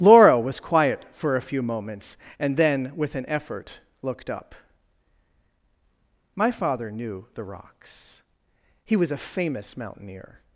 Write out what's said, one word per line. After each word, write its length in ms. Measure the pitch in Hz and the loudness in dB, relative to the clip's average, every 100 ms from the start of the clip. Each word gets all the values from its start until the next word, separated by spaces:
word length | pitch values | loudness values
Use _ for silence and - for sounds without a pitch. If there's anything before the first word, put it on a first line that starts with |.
Laura 380 | 185 233 196 123 | 10 10 10 8
was 200 | 123 - | 0 -8
quiet 460 | - 165 147 107 - | 0 2 2 -2 -10
for 220 | - 156 | -6 -2
a 80 | 131 | -2
few 180 | - 135 | -2 -4
moments, 560 | 120 113 104 101 - - - - | -4 -6 -8 -12 -14 -18 -20 -6
and 180 | 143 139 | -4 2
then 340 | 156 139 127 | 2 0 -6
with 180 | 160 147 | -6 -6
an 100 | 135 127 | -6 -6
effort 540 | 151 - 104 - - _ _ | -8 -6 -12 -12 -20 _ _
looked 300 | 135 123 - | -10 -8 -10
up. 240 | 104 - - _ _ _ _ _ _ _ _ _ _ _ _ _ _ _ _ _ | -12 -12 -20 _ _ _ _ _ _ _ _ _ _ _ _ _ _ _ _ _
"My 160 | - 226 | -2 -2
father 400 | 240 165 127 110 | 0 -4 -2 -6
knew 380 | 107 117 95 - | -8 -8 -10 -12
the 80 | - | -14
rocks; 800 | 98 95 - _ - - - - _ _ _ _ _ _ | -12 -14 -18 _ -20 -20 -20 -20 _ _ _ _ _ _
he 120 | - | -2
was 160 | 220 160 | 0 0
a 160 | 143 - | -4 -8
famous 500 | - 170 120 - - | -6 -4 -6 -10 -12
mountaineer. 640 | 110 - 98 95 - - _ | -14 -14 -16 -16 -18 -20 _